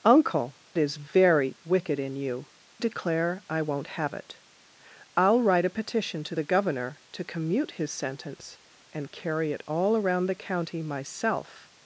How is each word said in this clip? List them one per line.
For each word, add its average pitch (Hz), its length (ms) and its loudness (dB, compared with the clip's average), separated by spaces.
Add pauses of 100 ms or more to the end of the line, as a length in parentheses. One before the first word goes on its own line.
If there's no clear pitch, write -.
"Uncle, 208 520 6 (220)
is 147 200 0
very 147 640 4
wicked 170 340 0
in 135 160 -6
you! 135 340 -4 (280)
declare 175 720 -2
I 160 140 0
won't 143 240 -2
have 151 260 -4
it! - 260 -14 (760)
I'll 202 240 4
write 180 240 4
a 185 60 2
petition 208 540 -4
to - 100 -8
the 156 100 -2
Governor 151 580 0 (120)
to - 100 -10
commute 165 500 -2
his 151 200 -6
sentence, - 680 -10 (360)
and 143 180 -8
carry 156 400 -4
it 127 160 -6
all 185 300 0
around 185 300 0
the 190 60 -2
county 175 480 -4
myself!" 147 840 -6 (180)